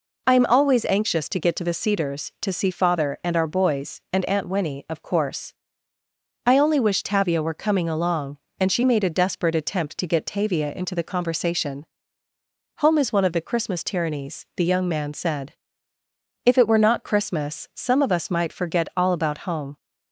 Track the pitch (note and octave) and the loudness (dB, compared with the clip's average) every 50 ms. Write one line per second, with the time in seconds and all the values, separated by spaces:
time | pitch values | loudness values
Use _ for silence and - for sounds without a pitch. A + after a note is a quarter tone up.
0 | _ _ _ _ _ B3+ B3+ B3+ B3 - A#3+ C4+ D4 C#4 C4 A#3 - - F#3+ G3+ | _ _ _ _ _ 4 4 4 4 4 4 4 4 4 4 2 2 2 0 0
1 | G#3+ - - D#3+ D3 - - F3+ - F3 E3 - F3 F3 E3+ - - - - - | 0 0 -2 -2 -2 -2 -4 0 0 0 0 0 -4 -4 -4 -2 0 0 0 0
2 | D3+ C#3 C#3+ D3 - - _ _ - G3+ F#3 - - F#3 F3+ - F#3 F3 F3+ E3+ | 0 -4 -4 -8 -10 -12 _ _ -6 -6 -2 0 -2 -2 0 2 2 2 2 2
3 | D3+ C#3 C#3 - - F3+ E3+ E3+ D#3+ D#3 D#3 F#3 F#3+ E3+ C#3+ C#3 D3 - - - | 0 -2 -2 -4 -4 0 0 0 0 0 0 2 2 2 0 -2 -4 -8 -12 -18
4 | _ _ - F#3+ - - G3 G3+ - F3 F#3 G3+ F#3+ D#3 C#3 C#3 - - E3 - | _ _ -2 -2 0 0 -2 -2 -2 -2 -2 -2 -2 -2 -4 -6 -8 -8 -10 -10
5 | - - F#3 E3 D3 C3+ C#3 - - - _ _ _ _ _ _ _ _ _ _ | -6 -2 0 0 0 0 -4 -8 -12 -14 _ _ _ _ _ _ _ _ _ _
6 | _ _ _ _ _ _ _ _ _ B3 C4 C#4 D4 D#4 D#4+ C#4+ A3+ G#3 G3 - | _ _ _ _ _ _ _ _ _ 4 4 4 4 4 2 2 2 2 0 -2
7 | - - G#3 G3 G3 F3+ E3 D#3+ D3+ D#3+ D#3+ - - G#3+ G3+ F#3+ E3+ E3 D#3+ D#3 | -4 0 0 0 2 2 0 0 0 -2 -4 -4 -2 0 0 0 0 0 0 0
8 | E3+ F3 F3 D#3 C#3+ C#3 C#3+ _ _ _ _ _ F#3+ G3 - - B3 B3+ A#3+ G#3+ | 0 0 0 -2 -2 -6 -10 _ _ _ _ _ -2 0 0 2 2 2 4 4
9 | G3 F3+ D#3 - F3+ F#3+ - _ - E3 D#3+ D#3+ D3+ - - F#3+ D#3 D3 - - | 2 0 2 0 0 0 0 _ -2 0 0 0 -4 -2 -4 -2 -4 -4 -4 -8
10 | - E3 E3+ D#3+ - - - G3+ G#3 G#3+ F#3 D3+ D3 D3 - - F3+ - - F3 | -2 0 0 0 0 -2 -4 -2 -2 0 0 0 -2 -2 -4 -6 -6 -4 -4 -6
11 | E3 - - F3+ F3 E3+ E3 - - E3+ E3+ - - D3 C#3 C#3 D#3+ _ _ _ | -6 -2 -4 -4 -2 -2 -4 -2 -2 -2 -2 -2 -4 -6 -6 -8 -12 _ _ _
12 | _ _ _ _ _ _ _ _ _ _ _ _ _ _ _ - - D#4 D#4+ D#4 | _ _ _ _ _ _ _ _ _ _ _ _ _ _ _ 0 2 4 4 4
13 | C4+ - - G3+ F#3+ F3 E3+ F3 - - - A#3 - - F#3 E3+ - - - F3+ | 2 2 2 2 2 2 0 -2 -4 -2 -4 -4 -2 -4 -6 -6 -4 -4 -4 -2
14 | E3+ E3 D3+ C#3+ C#3 C#3 - - - _ _ - E3+ E3+ F3+ F#3 F#3 F3+ E3 D3+ | -2 -2 -2 -4 -6 -8 -12 -14 -18 _ _ -2 0 2 2 2 2 0 0 0
15 | D3 D3 D3 - - F3 D3+ C#3+ C#3 - _ _ _ _ _ _ _ _ _ _ | -2 -4 -6 -4 -2 -2 -2 -2 -6 -10 _ _ _ _ _ _ _ _ _ _
16 | _ _ _ _ _ _ _ _ _ A#3+ B3 C4 A#3 G3 A3 A3 G#3+ G#3+ A#3 - | _ _ _ _ _ _ _ _ _ 4 6 6 4 4 4 4 4 4 2 0
17 | _ - A3 G#3 - - - D#3 D3 D3 - - - _ _ - - - B3 C#4+ | _ 0 0 0 0 0 -4 -4 -4 -4 -8 -10 -16 _ _ -8 -2 0 2 2
18 | C#4+ A3 F#3+ E3+ - - F3 E3+ F3 E3 - - F3+ E3 D#3 F3 E3 - _ - | 2 2 0 -2 -2 -2 -2 -2 -2 -4 -4 -4 -6 0 0 0 -2 0 _ 0
19 | F3+ F#3 F3+ D3+ E3 D3+ D3 - - F#3+ E3+ D#3 C#3+ C#3 C#3+ _ _ _ _ _ | 2 2 2 0 0 -2 -2 -4 -4 -4 -4 -4 -4 -6 -10 _ _ _ _ _
20 | _ _ | _ _